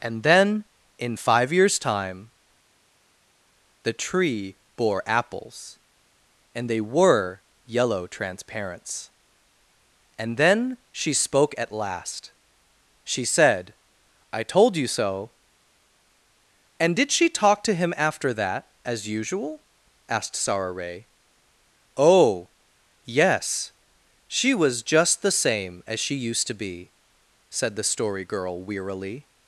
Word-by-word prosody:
And 115 -1 -7
then, 195 +6 +6 0.3
in 120 -1 -5
five 120 +5 +2
years' 190 +2 +5
time, 100 0 -4 1.5
the 115 - -2
tree 110 - -2 0.2
bore 110 -5 -1
apples, 120 +2 -4 0.7
and 120 0 -7
they 110 -1 0
WERE 105 - +3 0.2
Yellow 120 -6 -1
Transparents. 95 0 -9 1.1
And 115 +2 -6
then 225 - +4
she 155 - -2
spoke 140 +2 +3
at 115 -2 -5
last. 105 -2 -7 0.7
She - - -3
said, - - +4 0.6
'I 110 - -4
told 195 - +5
you 140 -5 0
so.'" 95 -4 -3 1.5
"And 165 +1 +3
did 280 +3 +3
she 340 +3 +5
talk 205 -9 +3
to 220 - +2
him 175 -1 -1
after 150 -3 0
that 110 -2 -4
as 115 -3 -5
usual?" 150 - -6 0.4
asked - - -3
Sara 95 -2 -1
Ray. 90 +2 -11 0.9
"Oh, 90 0 +6 0.5
yes, - - +1 0.6
she 270 +2 +3
was 130 - +1
just 160 +8 +4
the 200 - +3
same 95 - 0
as 110 -1 -4
she 135 -5 -3
used 115 - +1
to - - -4
be," 90 -4 -11 0.6
said - - -2
the - - -7
Story 95 -2 -1
Girl 90 0 -7
wearily. 95 +5 -8
115 Hz, 115 wpm, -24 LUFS, 100-165 Hz, 1.5 s, then